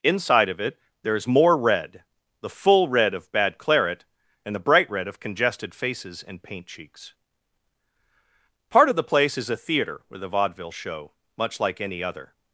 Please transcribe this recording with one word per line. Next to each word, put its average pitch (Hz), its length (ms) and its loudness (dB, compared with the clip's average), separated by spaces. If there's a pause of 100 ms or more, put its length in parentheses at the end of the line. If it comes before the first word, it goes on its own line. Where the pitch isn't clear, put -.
Inside 131 460 2
of 90 100 -8
it 110 180 -6 (260)
there 107 120 0
is 104 120 -6
more 156 300 6
red 107 460 0 (380)
the 113 80 -10
full 190 400 2
red 113 240 2
of 90 180 -12
bad 101 260 0
claret 101 460 0 (400)
and 107 120 -8
the 98 40 -6
bright 151 300 4
red 95 180 -4
of 98 120 -14
congested 110 560 -4
faces 113 480 -10
and 90 180 -16
paint 90 240 -14
cheeks. - 480 -20 (1600)
Part 277 200 6
of 247 80 -2
the 156 80 -2
place 147 320 0
is 117 140 -6
a 113 60 0
theater 104 520 -4
with 95 160 -14
a 95 40 -10
vaudeville 90 440 -2
show 80 400 -12 (240)
much 113 240 -6
like 98 200 -2
any 95 220 -8
other. 82 320 -10 (200)